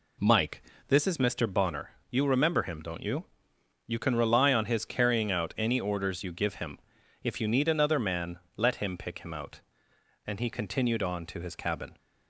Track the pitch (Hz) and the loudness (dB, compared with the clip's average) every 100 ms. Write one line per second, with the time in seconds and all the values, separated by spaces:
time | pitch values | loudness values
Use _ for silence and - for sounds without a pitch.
0 | _ _ 104 110 80 - - - - 139 | _ _ 4 6 4 -6 -20 -20 2 2
1 | 196 165 123 - 110 95 92 73 - - | 2 0 0 2 0 2 0 -2 -10 -18
2 | _ 123 143 131 156 147 - 78 80 82 | _ 0 2 2 2 0 -2 -6 -6 -6
3 | 87 139 - _ _ _ _ _ - 113 | -4 -4 -6 _ _ _ _ _ -6 -2
4 | 135 120 113 120 139 123 104 113 - - | 0 2 4 4 4 2 2 -2 -2 2
5 | 123 117 107 90 85 - 110 127 101 101 | 2 2 2 0 -2 -2 0 0 0 0
6 | 95 92 92 85 104 - 78 76 _ _ | -2 -2 -6 -2 -2 -2 -8 -8 _ _
7 | _ _ 127 - 110 123 151 156 151 151 | _ _ -6 -2 0 2 2 2 2 2
8 | 101 90 87 85 _ - 117 - 98 90 | 0 0 -2 -8 _ 0 0 0 -4 -4
9 | - - 85 78 73 - _ _ _ _ | -8 -8 -10 -8 -10 -14 _ _ _ _
10 | _ _ - 104 120 - 104 - 123 113 | _ _ -10 -4 -4 -4 -4 0 0 0
11 | 92 90 82 87 87 - 85 80 67 - | -2 -4 -6 -8 -8 -6 -4 -4 -8 -14
12 | _ _ | _ _